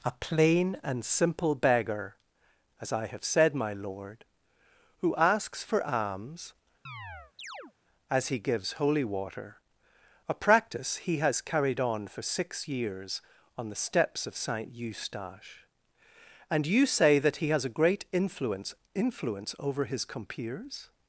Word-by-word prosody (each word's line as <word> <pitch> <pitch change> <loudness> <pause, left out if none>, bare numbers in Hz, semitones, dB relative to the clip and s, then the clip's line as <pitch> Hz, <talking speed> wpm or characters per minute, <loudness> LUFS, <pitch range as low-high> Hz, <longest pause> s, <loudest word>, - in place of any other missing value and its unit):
"A - - -1
plain 170 +3 +3
and 125 -6 -4
simple 170 -2 +2
beggar, 115 -7 +1 0.6
as - - -7
I 110 0 -2
have - - -12
said, 160 -2 +5
my 110 -7 -3
lord, 100 +1 -11 0.8
who - - +1
asks - - +3
for - - 0
alms, 110 - -4 1.6
as 130 -1 +2
he 130 - -2
gives 100 -1 -2
holy 145 -1 +2
water; 95 -5 -7 0.7
a - - -2
practice 220 +1 +4
he 170 -4 -2
has 150 0 +2
carried 140 -5 0
on 110 -5 -1
for - - -11
six 175 -2 -2
years 105 -9 -5 0.3
on 120 -3 -7
the 105 - -11
steps - - +1
of - - -8
Saint 110 +1 -3
Eustache." 120 -3 -9 0.9
"And 150 -1 +1
you 240 - +6
say 155 - +6
that 145 0 +2
he 155 - -2
has 150 -4 +2
a 120 -4 -6
great 170 +5 +3
influence 165 - -2 0.2
influence 135 - -3
over 140 0 -2
his 135 -2 -3
compeers?" 130 - -9
135 Hz, 135 wpm, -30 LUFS, 110-160 Hz, 1.6 s, you